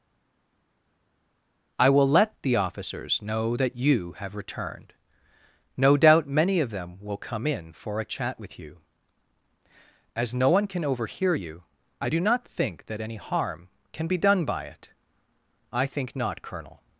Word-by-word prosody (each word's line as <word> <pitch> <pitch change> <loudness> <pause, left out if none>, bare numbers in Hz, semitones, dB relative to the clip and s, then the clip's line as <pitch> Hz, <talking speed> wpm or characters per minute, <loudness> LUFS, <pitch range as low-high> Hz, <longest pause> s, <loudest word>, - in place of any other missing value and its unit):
I 130 - +7
will 140 0 +6
let 210 +9 +4
the 125 -3 +2
officers 95 -3 -1
know 110 +3 -2
that 130 -1 0
you 120 -9 +1
have 100 0 -8
returned. 105 - -8 0.8
No 135 +2 +6
doubt 155 +1 +8
many 160 +6 +2
of 130 -7 -1
them 90 -2 -8
will 105 0 -6
come 110 +5 -6
in 85 - -3
for 105 +6 -7
a 110 - -2
chat - - -5
with - - -14
you. 75 +3 -14 1.4
As 120 +1 -1
no 130 +3 +4
one 200 +4 +4
can 175 -5 -4
overhear 140 - 0
you, 85 - -6 0.4
I - - -1
do 165 - +1
not 235 +7 +2
think 85 - -4
that 110 0 -6
any 110 +1 -6
harm 90 -4 -4 0.2
can 160 +1 -4
be 185 +1 +1
done 200 0 +4
by - - -3
it." - - -16 0.8
"I 125 +3 +1
think 135 -2 -6
not, - - -3
Colonel." - - -12
125 Hz, 160 wpm, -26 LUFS, 105-155 Hz, 1.4 s, doubt